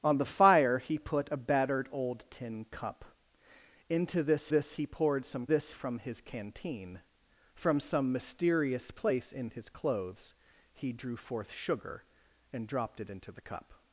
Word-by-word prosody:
On 150 -2 +5
the 140 - +1
fire 150 -11 +8
he 140 +5 -2
put 145 -1 -2
a 150 - 0
battered 135 0 +2
old 125 -5 -4
tin 110 -3 -9
cup. - - -9 0.8
Into 170 0 +1
this 150 0 +2
this 150 -1 +2
he 150 -2 -3
poured 140 -5 +1
some 125 -3 -6
this 155 0 +2
from 125 -3 -5
his 120 -1 -8
canteen. 100 -4 -9 0.5
From 155 -4 +2
some 135 -2 +1
mysterious 140 -1 +1
place 125 -2 -1
in 125 -4 -7
his 115 -2 -12
clothes 90 -1 -4 0.4
he 130 -3 -5
drew 120 0 -7
forth - - -7
sugar - - -4 0.5
and 110 - -7
dropped 115 -2 -3
it 105 - -9
into 95 -2 -13
the - - -17
cup. - - -12
130 Hz, 160 wpm, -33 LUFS, 120-150 Hz, 0.8 s, fire